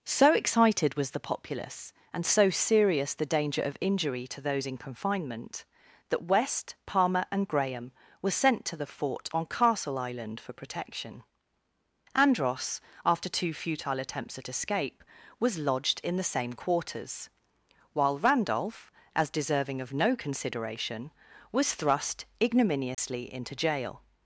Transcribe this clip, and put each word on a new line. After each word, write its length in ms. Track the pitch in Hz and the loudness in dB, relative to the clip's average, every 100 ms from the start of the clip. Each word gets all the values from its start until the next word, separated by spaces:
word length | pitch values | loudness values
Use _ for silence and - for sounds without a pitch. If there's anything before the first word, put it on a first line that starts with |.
So 300 | - - 285 | -6 6 6
excited 600 | 330 - 226 226 - 147 | 6 2 6 6 6 0
was 160 | - 139 | 0 -4
the 80 | 143 | -4
populace 720 | - - - 131 - - - _ _ | -4 -6 -4 -8 -8 -12 -16 _ _
and 140 | 175 | -4
so 240 | 170 - 196 | 2 6 6
serious 640 | - - 220 208 151 139 | 4 4 6 6 2 -2
the 120 | - | -4
danger 360 | 156 156 147 - | 0 0 0 0
of 160 | 143 143 | -2 -2
injury 480 | 190 196 151 123 127 | 0 0 0 -4 -8
to 140 | - | -6
those 240 | 139 139 | -2 -2
in 120 | 131 131 | -4 -8
confinement, 880 | 139 123 196 202 143 113 - - - _ _ _ _ | -10 -4 -2 -2 -4 -8 -10 -14 -16 _ _ _ _
that 160 | - | -4
West, 500 | 165 196 269 - - - | 4 2 2 -6 -8 -18
Palmer, 400 | - 196 180 185 - | -2 2 4 2 0
and 160 | 196 196 | -2 0
Graham 440 | 147 135 127 123 _ - _ | 0 0 -4 -10 _ -20 _
were 100 | 190 | -2
sent 340 | - 269 233 | 2 2 2
to 120 | - 156 | -4 -6
the 100 | 147 | -8
fort 420 | - 143 - - | -4 -4 -2 -4
on 140 | 165 | -4
Castle 520 | 165 - 233 214 - 135 | -4 2 4 4 -2 -4
Island 420 | 123 123 110 113 | -4 -6 -8 -8
for 140 | - | -12
protection; 720 | - - 170 - - 113 120 - _ _ _ _ _ _ _ _ | -14 -10 -8 -8 -10 -12 -14 -20 _ _ _ _ _ _ _ _
Andros, 680 | - 277 240 131 131 - - - - | 4 6 6 2 0 -6 -8 -12 -2
after 240 | - 170 175 | 2 2 0
two 240 | - 175 | -2 -2
futile 460 | 156 170 151 151 131 | -4 -6 -4 -4 -4
attempts 380 | 131 143 117 - | -4 -8 -8 -10
at 120 | 127 | -8
escape, 540 | - - 202 143 _ - - - - | -8 -2 -2 -2 _ -20 -20 -20 -2
was 200 | 247 180 | -2 0
lodged 420 | 143 131 131 - | 0 0 -2 -2
in 140 | - 180 | -2 -2
the 60 | |
same 300 | 185 135 123 | -2 -2 -4
quarters, 760 | 120 - 170 - 113 - - - _ _ _ _ _ _ | -6 0 0 0 -10 -10 -12 -14 _ _ _ _ _ _
while 240 | 151 139 143 | 2 2 4
Randolph, 720 | 220 277 190 113 185 - - _ _ | 2 4 2 0 -2 -8 -20 _ _
as 140 | - 156 | -2 0
deserving 520 | 156 143 143 139 135 | -2 0 0 0 -6
of 120 | 127 | -4
no 220 | 139 202 | 0 2
consideration, 960 | 247 147 135 131 120 113 113 - 113 135 _ - - - | 2 -2 -4 -4 -4 -6 -6 -6 -6 -10 _ -20 -20 -4
was 240 | 254 285 | 0 0
thrust 500 | - 151 139 - - - _ | 0 2 2 0 -8 -14 _
ignominiously 880 | 233 240 214 139 127 131 - 123 113 | 2 4 4 2 -2 -4 -6 -6 -6
into 240 | 127 120 | -10 -10
jail. 460 | 131 160 143 117 - _ _ | -2 0 0 -4 -10 _ _